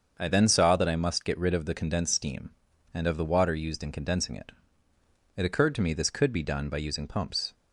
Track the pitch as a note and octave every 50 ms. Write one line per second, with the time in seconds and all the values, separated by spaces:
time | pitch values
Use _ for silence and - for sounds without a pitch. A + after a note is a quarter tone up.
0 | _ _ _ - F#2+ E2+ F#2 G2 G#2+ A2 - - F2 E2+ F2+ F#2 F#2+ E2+ E2 E2
1 | E2+ F2 - - - - - - F2 F2+ F2 F2 D#2 D#2+ E2 - E2+ D#2+ E2+ E2+
2 | E2+ - - - - D2+ B1+ - - - _ _ _ _ _ _ _ _ - E2+
3 | E2 E2+ D#2+ D#2 E2 D#2 E2+ F2+ F#2 E2+ D#2+ D#2 D#2 D#2+ D#2 - - D2 D2+ -
4 | C#2+ C#2+ F2+ F2 - - B1+ G1+ - - - _ _ _ _ _ _ _ _ _
5 | _ _ _ _ _ _ _ - F#2 F2 - - C#3+ D#3 C#3+ - F#2+ E2 D#2+ D2
6 | - - - - D3 C3+ A#2 F2+ D2 D#2 D2 C#2+ C#2+ C#2+ C#2 D2+ D2+ D2+ - -
7 | D2 - - G#2+ F#2 - - - - - _ _ _ _